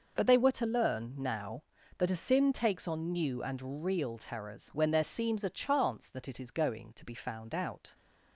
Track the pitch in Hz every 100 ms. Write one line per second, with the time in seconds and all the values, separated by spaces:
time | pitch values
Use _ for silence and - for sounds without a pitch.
0 | _ - 208 247 262 - 226 240 185 113
1 | 117 139 135 110 101 123 _ _ - -
2 | 180 180 - 262 277 - 226 185 - 160
3 | 165 175 151 123 123 131 131 143 175 190
4 | 131 113 - 117 104 107 - - 156 156
5 | 156 - 226 220 190 - - 285 175 110
6 | - 131 - - 127 - 147 107 110 -
7 | - 120 - 113 113 170 156 - - -
8 | _ _ _